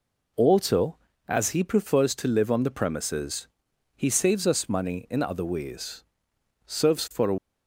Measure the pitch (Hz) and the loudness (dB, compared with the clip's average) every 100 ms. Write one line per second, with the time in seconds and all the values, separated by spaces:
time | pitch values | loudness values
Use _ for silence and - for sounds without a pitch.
0 | _ _ _ - 127 190 - 95 131 - | _ _ _ 2 4 4 4 0 0 -4
1 | _ _ - 117 110 165 180 214 - 139 | _ _ -4 -2 0 -2 0 0 2 2
2 | 135 - 131 110 107 117 131 131 92 76 | 2 0 0 2 2 0 -2 -2 -2 -2
3 | - 76 71 - - _ _ _ _ _ | -4 -4 -6 -10 -12 _ _ _ _ _
4 | 139 - 185 208 180 147 - 92 92 90 | -2 2 2 2 0 0 -2 -2 -2 -6
5 | - 135 110 90 85 85 69 62 - - | -6 -4 -2 -4 -4 -4 -6 -10 -14 -14
6 | _ _ _ _ _ _ _ - 156 156 | _ _ _ _ _ _ _ 2 2 2
7 | - - 104 98 _ _ | -4 0 0 0 _ _